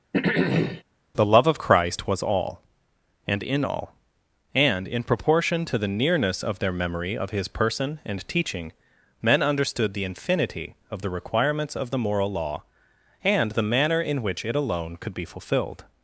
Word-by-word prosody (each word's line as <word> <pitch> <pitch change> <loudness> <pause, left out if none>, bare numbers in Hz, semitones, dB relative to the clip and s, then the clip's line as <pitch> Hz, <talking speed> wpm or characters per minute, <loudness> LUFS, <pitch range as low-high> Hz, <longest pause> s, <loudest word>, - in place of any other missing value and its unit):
The 110 - +5
love 110 +5 +8
of 160 -2 +4
Christ 85 - +3
was - - -1
all, - - -1 0.6
and 100 -1 0
in 140 +5 0
all; - - -5 0.6
and 125 -9 +4
in 120 +3 -4
proportion 165 +7 +2
to 125 - -1
the 105 - -1
nearness 105 - +1
of 105 -3 -3
their 95 -2 -1
memory 90 +2 -3
of 95 - -5
His 100 -3 -2
person 135 +9 -2
and 100 -3 -6
teaching, 95 - -2 0.5
men - - +5
understood 140 -7 +1
the 100 -1 -4
infinity 95 -1 -2 0.2
of 105 -2 -8
the 100 - -2
requirements 145 +11 -1
of 130 -3 -4
the 135 - -1
moral 100 -3 0
law, 75 -6 -5 0.6
and 110 -2 +3
the 115 - +1
manner 145 +10 +3
in 145 -6 -2
which 95 -2 -3
it 115 +5 -1
alone 85 - -2
could - - -9
be - - -5
fulfilled. - - -4
110 Hz, 165 wpm, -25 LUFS, 95-140 Hz, 0.6 s, love